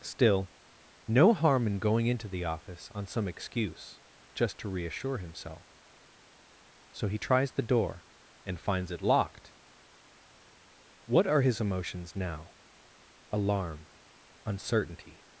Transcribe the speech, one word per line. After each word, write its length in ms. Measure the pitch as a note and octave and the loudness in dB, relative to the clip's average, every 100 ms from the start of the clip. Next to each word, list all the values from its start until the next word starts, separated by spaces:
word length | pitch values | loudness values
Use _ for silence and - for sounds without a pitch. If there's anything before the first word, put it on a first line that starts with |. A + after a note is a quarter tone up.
Still, 480 | - - A#2 G2 F#2+ - - - - - - | -12 2 4 4 -2 -12 -20 -20 -20 -14 2
no 240 | A#2 F3+ | 6 6
harm 340 | F3+ D#3 C3 A2+ | 6 4 4 2
in 100 | G2+ | 2
going 300 | G#2+ A2+ A#2 | 2 2 2
into 200 | B2 G#2 | -2 -4
the 160 | F#2 | -4
office 460 | E2+ D#2+ - F2 - | -2 -4 -8 -16 -10
on 100 | G#2 | -8
some 220 | G2 A#2 G2 | -4 -2 -4
excuse, 720 | - - A#2 G2+ F#2 - - - - - | -6 -6 -4 -4 -6 -18 -20 -20 -20 -18
just 240 | - A2+ - | -4 -4 -2
to 120 | G#2 | -6
reassure 500 | F#2 E2+ - C3+ B2+ | -4 -6 -6 -6 -6
himself. 480 | E2+ - E2 D#2+ - - - - - - - - - - - - - | -8 -12 -12 -14 -18 -20 -20 -20 -20 -20 -20 -20 -20 -20 -20 -20 -20
So 160 | - G#2 | -4 -4
he 120 | G#2+ | -4
tries 320 | - C3 C#3 | 2 2 2
the 100 | - | -2
door, 460 | A#2 B2 F2+ F2+ - - - - | 2 2 2 -4 -16 -20 -20 -14
and 160 | - F2+ | -8 -4
finds 300 | - F#2 F#2 | -2 -2 -2
it 140 | F2 | -2
locked! 500 | G2 C#3 F2 - - - - - - - - - - - - - - - - - | 2 2 0 -6 -20 -20 -20 -20 -20 -20 -20 -20 -20 -20 -20 -20 -20 -20 -20 -20
What 220 | - C3+ G3+ | 2 2 4
are 140 | D3+ | 4
his 200 | C3 A2+ | 4 2
emotions 540 | G#2 F#2 F2+ F2+ E2+ | 0 -2 -4 -8 -8
now? 380 | G2 F2+ D#2 E2+ - - - - - - - - | -4 -4 -4 -12 -20 -20 -20 -20 -20 -20 -20 -6
Alarm, 600 | G#2+ G2+ G2+ F2 D#2 E2 - - - - - | -2 0 0 -2 -8 -14 -20 -20 -20 -20 -12
uncertainty. 840 | A2 G2 - A2+ D#2 E2+ - - - - | -8 -6 0 0 0 -10 -16 -20 -20 -20